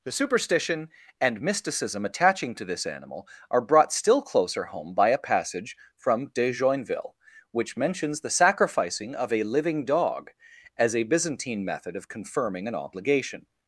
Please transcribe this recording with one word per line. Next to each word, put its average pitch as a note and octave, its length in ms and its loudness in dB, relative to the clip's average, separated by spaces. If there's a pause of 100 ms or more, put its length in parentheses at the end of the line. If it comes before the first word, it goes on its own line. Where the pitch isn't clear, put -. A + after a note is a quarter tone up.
The B2+ 80 -8
superstition E3+ 760 0 (300)
and A#2 240 2
mysticism C3 640 -4
attaching E3 500 2
to A2 100 -10
this F2+ 220 -6
animal C#2 400 -10 (240)
are B2 100 4
brought D3 320 6
still C4+ 300 4
closer F#2 420 0
home E2+ 300 -10
by G2 140 6
a C3+ 100 4
passage F#2+ 580 -2 (200)
from B2+ 320 0
De B2 240 0
Joinville, C3 640 0 (360)
which - 260 -2
mentions D3+ 440 -2
the A#2+ 100 -8
sacrificing A#2 880 2
of A#2+ 160 -2
a A2 100 2
living D3+ 420 0
dog A2+ 460 0 (460)
as A#2 180 2
a A2+ 80 2
Byzantine B2 600 -2
method F2 320 -6
of F2+ 100 -10
confirming G#2 640 -6
an G#2+ 80 -6
obligation. F#2+ 680 -4 (220)